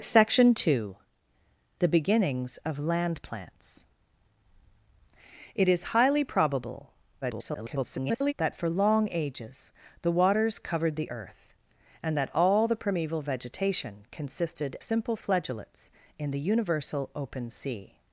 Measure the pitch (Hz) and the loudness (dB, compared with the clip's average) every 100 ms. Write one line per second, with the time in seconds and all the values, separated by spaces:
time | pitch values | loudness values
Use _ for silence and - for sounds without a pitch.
0 | - 226 214 - 247 226 - 127 104 92 | 8 6 6 6 6 6 4 2 -2 -10
1 | _ _ _ _ _ _ _ _ 170 165 | _ _ _ _ _ _ _ _ 2 2
2 | 151 226 170 127 127 - 160 143 151 170 | 2 2 2 -2 -4 -4 -4 -4 -2 -2
3 | 175 160 - 110 90 _ - - - _ | -2 -4 -8 -10 -12 _ -8 -8 -12 _
4 | _ _ _ _ _ - _ _ _ _ | _ _ _ _ _ -20 _ _ _ _
5 | _ _ - - - - 185 180 - 226 | _ _ -20 -20 -12 0 2 2 2 4
6 | 262 294 285 202 151 139 120 101 - _ | 4 4 0 0 2 0 -4 -12 -16 _
7 | _ _ 127 117 - 151 113 139 127 - | _ _ -6 -4 -6 -6 -4 -4 -4 -4
8 | 131 226 285 - 160 - 170 170 202 220 | -2 0 -2 0 -4 -2 -2 2 2 2
9 | 214 170 147 - 117 - - _ - _ | 2 -2 -4 -6 -10 -10 -14 _ -20 _
10 | 170 170 185 214 220 - - 165 165 151 | 0 4 4 4 0 -2 -4 -2 -2 -2
11 | - 123 92 - - _ _ _ _ - | -6 -8 -12 -18 -20 _ _ _ _ -8
12 | 160 151 135 156 180 202 220 226 202 185 | -2 -2 0 2 4 4 2 0 0 -2
13 | 160 160 143 127 120 - 196 180 113 101 | -2 -4 -4 -4 -6 -2 -2 -2 -6 -12
14 | 101 - 143 - 170 - 139 139 - 226 | -16 -8 -6 -2 -4 -2 -6 -4 -2 0
15 | 220 226 - 185 - 113 - - - _ | 0 -4 0 0 0 -8 -8 -10 -10 _
16 | - - 147 139 151 226 185 156 143 147 | -20 -6 -4 -2 0 0 2 0 0 -2
17 | 135 151 139 131 120 - 139 110 98 _ | -4 -8 -8 -6 -4 -4 -2 -6 -10 _
18 | _ | _